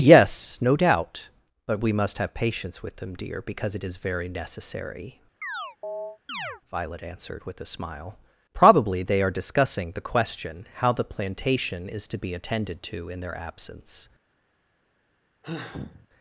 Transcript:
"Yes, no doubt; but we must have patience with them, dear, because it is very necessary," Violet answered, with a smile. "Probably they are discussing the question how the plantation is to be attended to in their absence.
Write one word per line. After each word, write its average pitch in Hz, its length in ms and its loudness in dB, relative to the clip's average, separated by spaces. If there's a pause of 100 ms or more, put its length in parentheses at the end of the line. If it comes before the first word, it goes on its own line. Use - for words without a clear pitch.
"Yes, 123 580 10
no 127 160 4
doubt; 147 540 0 (380)
but 107 120 -2
we 110 140 2
must 104 240 0
have 95 160 -4
patience - 480 -4
with - 140 -12
them, 95 200 -12
dear, 87 240 -10
because 101 360 -6
it 101 80 -6
is 92 140 -6
very 90 300 -4
necessary," - 960 -8 (1500)
Violet 85 320 -8
answered, 85 420 -10
with - 160 -12
a - 60 -10
smile. 82 540 -8 (340)
"Probably 117 480 6
they 98 220 2
are 95 80 4
discussing 92 600 0
the - 140 -10
question 101 680 -2
how 123 180 2
the 123 100 -2
plantation 98 880 -4
is 107 200 -6
to 110 100 -4
be 92 160 -4
attended 104 480 -4
to 85 260 -8
in 90 120 -10
their 87 140 -8
absence. - 760 -6 (2000)